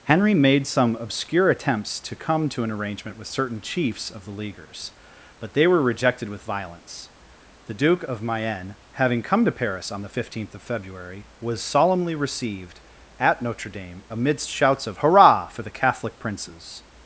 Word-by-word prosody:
Henry 190 +9 +5
made 140 -4 +5
some 120 -5 +2
obscure 155 - +1
attempts 115 -8 -1
to - - -10
come 155 -2 -1
to 120 -2 -4
an 110 - -3
arrangement 105 0 -7
with 110 - -12
certain 125 -5 -4
chiefs 165 - -4
of 110 -4 -17
the 105 - -13
Leaguers; 105 -2 -11 0.5
but - - -12
they 150 +4 +5
were 175 -4 +5
rejected 125 -1 +1
with 100 -2 -11
violence. 95 -6 -10 0.6
The 110 - -9
Duke 165 - +3
of 120 -6 -7
Mayenne, 110 -4 -5 0.2
having 125 -3 +1
come 195 - +2
to - - +3
Paris 105 -7 -5
on 100 - -8
the 100 - -11
fifteenth 110 -3 -8
of 105 - -17
February, 95 -3 -10
was 115 -1 -5
solemnly 170 +3 +2
received 120 - -6 0.4
at - - +3
Notre 115 -2 -6
Dame, 95 -2 -14
amidst 125 +6 -1
shouts 135 0 +2
of - - -8
"Hurrah 170 +7 +8
for - - -11
the - - -11
Catholic - - -1
princes! - - -9
115 Hz, 170 wpm, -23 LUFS, 105-140 Hz, 0.6 s, Hurrah